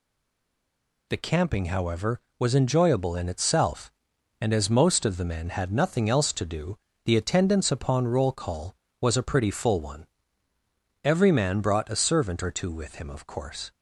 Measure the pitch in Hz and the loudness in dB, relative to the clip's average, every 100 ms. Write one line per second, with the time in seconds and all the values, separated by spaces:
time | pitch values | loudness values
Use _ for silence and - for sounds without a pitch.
0 | _ _ _ _ _ _ _ _ _ _ | _ _ _ _ _ _ _ _ _ _
1 | _ - - 165 175 101 87 95 87 85 | _ -6 -2 0 0 -2 -2 -2 -2 -2
2 | 107 123 _ _ 123 139 127 151 175 113 | -4 -4 _ _ 2 2 4 4 4 2
3 | 87 87 90 - - 160 104 - - _ | 0 -2 -4 -2 0 2 0 -2 -16 _
4 | _ _ _ _ 110 110 101 117 175 - | _ _ _ _ -2 0 2 4 4 4
5 | 113 92 87 82 85 101 92 110 185 - | -2 -2 -4 -4 -6 -6 -2 0 0 0
6 | 107 135 151 - 85 82 90 104 _ _ | 2 2 0 -4 -6 -6 -8 -12 _ _
7 | - 113 - 180 190 196 - 135 - 127 | 2 2 4 2 4 2 2 -2 0 0
8 | 123 123 135 - - 80 90 _ _ _ | 2 2 0 -2 -8 -6 -8 _ _ _
9 | 123 117 - 143 107 - 123 92 73 73 | 0 0 0 0 0 0 0 0 -2 -14
10 | - _ _ _ _ _ _ _ _ _ | -18 _ _ _ _ _ _ _ _ _
11 | 139 165 202 143 95 101 104 104 - 107 | 0 4 6 4 2 0 2 0 0 -4
12 | - 165 104 85 87 - 92 80 78 - | 0 0 0 -4 -4 -4 -8 -8 -12 -12
13 | 71 69 - - 73 - - _ | -12 -12 -12 -12 -10 -12 -14 _